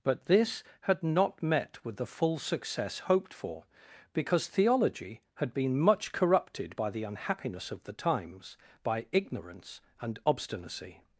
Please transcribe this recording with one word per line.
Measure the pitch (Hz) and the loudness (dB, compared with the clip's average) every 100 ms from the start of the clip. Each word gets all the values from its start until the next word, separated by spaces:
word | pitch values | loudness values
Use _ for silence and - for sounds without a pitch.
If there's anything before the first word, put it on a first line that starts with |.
But | - 127 | 0 -2
this | - 196 226 - - _ | 4 4 4 -4 -14 _
had | - 185 | 0 2
not | 160 160 196 - | 4 2 2 0
met | 156 151 - - | 2 2 0 -8
with | 117 104 | -10 -6
the | |
full | 123 - 165 160 | -8 0 0 0
success | - 156 - - 101 - | -4 -4 -4 -4 -4 -6
hoped | - 185 - | 2 2 2
for, | - 90 82 - _ - - _ | -10 -8 -8 -14 _ -20 -20 _
because | - 147 175 - | -4 2 0 2
theology | - 208 254 165 - 95 117 _ | 2 4 4 2 0 -12 -12 _
had | - 139 | -4 -4
been | 139 131 131 | 0 0 4
much | 170 214 - | 4 4 0
corrupted | - 175 185 - - 85 - | 0 4 4 2 -8 -8 -2
by | 107 | -2
the | 110 | -2
unhappiness | 107 104 - 190 123 90 - | -6 -6 -4 -2 -4 -6 -8
of | 95 | -10
the | - | -10
times, | - 175 127 85 95 - - - _ | -4 0 0 -4 -14 -18 -20 -20 _
by | 120 113 110 | -4 -4 0
ignorance | 196 196 110 87 92 - - _ _ | -2 -2 -8 -8 -16 -16 -20 _ _
and | 117 110 - | -8 0 0
obstinacy. | 135 - 92 90 - 90 - _ | 0 -4 -8 -8 -12 -14 -16 _